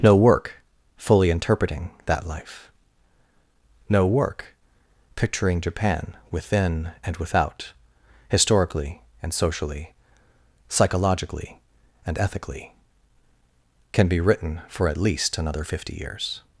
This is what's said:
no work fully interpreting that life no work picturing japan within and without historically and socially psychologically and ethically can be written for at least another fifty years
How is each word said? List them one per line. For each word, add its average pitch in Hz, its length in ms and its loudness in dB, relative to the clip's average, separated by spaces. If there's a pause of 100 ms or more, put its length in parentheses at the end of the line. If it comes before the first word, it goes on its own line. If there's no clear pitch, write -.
no 107 120 10
work 104 480 4 (340)
fully 95 320 4
interpreting 87 600 0 (160)
that 82 180 0
life - 460 -12 (1160)
no 98 200 4
work - 480 -2 (600)
picturing 92 460 0
japan 90 520 -2 (180)
within 82 580 -2 (160)
and 87 120 -6
without - 560 -2 (540)
historically 87 760 0 (200)
and 82 100 -6
socially 80 600 -4 (760)
psychologically 92 920 -2 (420)
and - 140 -6
ethically - 560 -6 (1200)
can 101 140 4
be 87 120 2
written 82 480 0
for 92 200 -2
at 73 100 -2
least 87 400 -2
another 78 260 -4
fifty - 300 -8
years - 480 -10 (200)